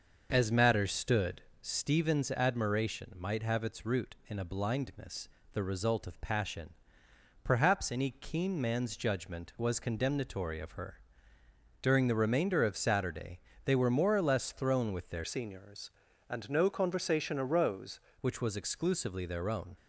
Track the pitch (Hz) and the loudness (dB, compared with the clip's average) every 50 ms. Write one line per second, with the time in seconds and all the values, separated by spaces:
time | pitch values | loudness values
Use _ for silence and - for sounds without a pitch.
0 | _ _ - - _ _ - 127 120 107 117 120 120 120 113 104 101 98 - - | _ _ -20 -20 _ _ 2 2 4 4 4 6 6 6 6 4 2 0 -2 -6
1 | - - 123 110 92 87 - - - - - - - - - - - - 147 165 | 0 2 2 2 2 0 -4 -8 -16 -20 -20 -16 -10 -6 -6 -4 0 2 2 2
2 | 156 156 160 147 131 - 127 - 127 131 120 120 110 104 104 107 110 107 - - | 2 2 2 2 0 0 0 0 0 0 2 2 0 2 2 2 2 0 -4 -8
3 | - - - 87 87 98 110 110 110 113 113 113 110 113 - - - 113 127 127 | -10 -14 -10 -6 -2 -2 -2 0 0 0 0 0 0 -4 -6 -6 -2 0 0 0
4 | 101 - - - - - 107 101 95 85 92 98 101 104 123 143 135 - - - | 0 -4 -10 -20 -10 -8 -6 -6 -4 -4 -2 -2 0 0 0 0 -2 -4 -8 -14
5 | - - - - - - - - - - - 107 98 92 98 90 98 113 113 110 | -12 -10 -10 -12 -12 -14 -18 -20 -20 -6 -4 -2 -2 0 -2 0 2 0 0 0
6 | - - - - - - 110 107 101 - - - 80 80 - - - - - - | -2 -8 -10 -8 -4 -2 -2 -2 -2 -4 -6 -10 -12 -12 -16 -20 -20 -20 -20 -20
7 | - - - - - - _ - _ - 131 113 135 175 196 - - - 123 123 | -20 -20 -20 -20 -20 -20 _ -10 _ 2 2 4 6 4 4 2 0 -4 -2 0
8 | 135 135 - - - - - 165 180 190 190 143 127 117 117 123 127 117 - - | -2 -2 -2 -6 -10 -6 -4 -2 -2 0 0 0 0 0 0 0 -2 -2 -4 -2
9 | - 113 101 92 - - 87 85 87 - - - 117 117 120 - - 123 113 104 | 0 0 0 0 -4 -8 -8 -8 -8 -10 -6 -2 -2 0 0 0 -2 -2 0 0
10 | 127 135 147 143 131 - - 101 90 82 80 80 80 - - - 90 - - - | 0 0 0 0 -2 -4 -4 -4 -2 -2 -4 -6 -6 -8 -8 -10 -10 -10 -12 -18
11 | - _ - - - - - - - - - - _ - - _ - 127 135 135 | -20 _ -20 -20 -20 -20 -20 -20 -20 -20 -20 -20 _ -20 -18 _ 2 4 4 6
12 | 131 123 117 110 110 110 117 139 175 196 185 160 120 107 98 - - 120 107 101 | 4 4 4 4 4 4 4 2 2 2 2 2 2 2 0 0 0 2 2 2
13 | 95 90 78 85 87 90 90 - - - - - - - 135 127 127 123 123 135 | 0 -2 -6 -6 -10 -10 -12 -14 -18 -20 -20 -6 0 2 2 4 4 4 4 4
14 | 175 202 214 202 180 147 135 127 - - - - 131 131 131 127 120 110 95 87 | 2 2 2 2 2 2 2 2 0 -4 -6 -2 0 2 2 2 2 0 -2 -4
15 | - - - 85 82 - - 135 120 104 95 92 98 101 101 - - - _ _ | -6 -6 -6 -6 -6 -4 -4 -4 -6 -6 -10 -14 -16 -18 -16 -16 -16 -16 _ _
16 | _ _ _ _ _ _ 123 120 - - 143 151 180 196 - - 190 180 175 180 | _ _ _ _ _ _ -8 -8 -6 0 2 4 4 2 2 0 0 0 0 -2
17 | - - 160 156 - - 151 139 135 123 151 175 165 120 98 98 107 107 - - | 0 0 0 0 0 -2 -2 -2 0 2 2 2 2 2 0 -4 -10 -12 -14 -16
18 | _ _ _ - - 127 - - 127 113 98 101 - - - - 165 180 190 - | _ _ _ -4 -4 -4 -2 0 -4 -2 -2 -4 -6 -6 -6 -2 0 0 0 0
19 | - 107 90 92 90 85 87 85 87 104 113 92 85 90 87 - - | -2 -4 -4 -4 -4 -2 -2 -2 -2 -2 -2 -2 -6 -8 -14 -16 -18